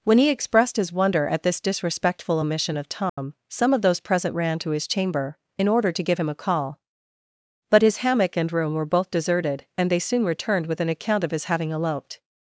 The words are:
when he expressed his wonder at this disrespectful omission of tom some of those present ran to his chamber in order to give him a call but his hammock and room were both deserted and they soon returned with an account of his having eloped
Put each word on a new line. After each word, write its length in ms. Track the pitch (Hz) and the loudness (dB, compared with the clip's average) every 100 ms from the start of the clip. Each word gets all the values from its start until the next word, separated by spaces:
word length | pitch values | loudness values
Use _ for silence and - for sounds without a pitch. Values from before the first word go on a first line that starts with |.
when 140 | - 233 | 6 6
he 120 | 294 | 6
expressed 480 | 269 - 220 240 - | 2 2 2 2 -2
his 140 | 180 | -2
wonder 360 | 175 190 180 147 | 0 2 2 0
at 160 | 160 | 0
this 180 | 180 - | 0 -2
disrespectful 760 | 190 185 170 - 180 - - 160 | -4 -2 -4 0 -2 -2 -2 0
omission 400 | 151 156 - 147 | 0 -2 -4 -6
of 100 | 147 | -8
tom 460 | - 190 - 139 - _ | -6 -6 -6 -10 -12 _
some 240 | - 254 | -2 2
of 80 | 262 | 4
those 180 | 196 175 | 2 0
present 340 | - 185 175 | 0 -2 0
ran 240 | 170 165 160 | -2 -2 -2
to 100 | 160 | -2
his 180 | 151 - | -4 -2
chamber 500 | 196 190 156 135 - _ - | -2 -2 -2 -4 -10 _ -2
in 100 | 196 | 2
order 240 | 233 214 | 2 0
to 120 | 165 | -2
give 160 | 165 170 | -2 0
him 120 | 156 | -2
a 60 | |
call 440 | 147 - 170 139 147 _ _ _ _ _ _ _ _ _ | -4 -2 -2 -2 -10 _ _ _ _ _ _ _ _ _
but 100 | 214 | 6
his 160 | 220 - | 6 2
hammock 400 | 254 254 185 180 | 0 2 2 0
and 160 | 165 | 0
room 220 | 165 156 | 0 0
were 100 | 156 | -2
both 240 | 156 175 185 | 0 0 2
deserted 560 | 175 160 175 165 139 _ | -2 0 0 -2 -6 _
and 140 | - 180 | -4 0
they 80 | 180 | 0
soon 260 | - 247 | 0 0
returned 440 | 202 165 - 196 160 | 0 -2 -2 -2 -2
with 120 | 160 | -2
an 80 | 165 | -2
account 340 | 160 - 208 | -4 -2 -2
of 80 | 160 | 0
his 140 | 156 | -4
having 260 | - 165 160 | -2 -2 -2
eloped 480 | 160 165 143 _ - _ _ | -2 -2 -4 _ -20 _ _